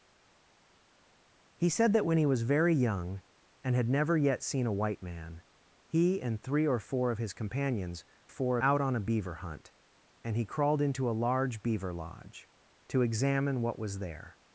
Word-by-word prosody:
He 175 - +3
said 220 +6 +4
that 220 -2 +4
when 165 -1 +3
he 155 - +4
was 130 -4 +2
very 155 +7 +4
young, 100 - 0 0.4
and 130 -1 +1
had 120 -2 +2
never 150 +5 +3
yet 140 -4 +2
seen 130 -3 0
a 110 - 0
white 105 -1 -2
man, 85 -1 -11 0.5
he 175 +4 +2
and 115 -4 -3
three 145 +4 +1
or 130 -5 +2
four 125 +3 -1
of 115 - -3
his 110 -5 -4
companions 110 -7 -4 0.2
four 125 -2 -1
out 140 +3 +4
on 135 -2 +1
a 120 - 0
beaver 100 -5 -2
hunt, 80 - -11 0.5
and 115 -2 -3
he 115 -1 0
crawled 145 +4 +1
into 135 -4 0
a 110 0 -1
large 125 -2 0
beaver 105 -6 -2
lodge, 85 -1 -12 0.4
to 130 - +2
examine 135 +2 +1
what 115 -2 -3
was 100 -3 -5
there. 85 -6 -10
125 Hz, 175 wpm, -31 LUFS, 105-140 Hz, 0.5 s, said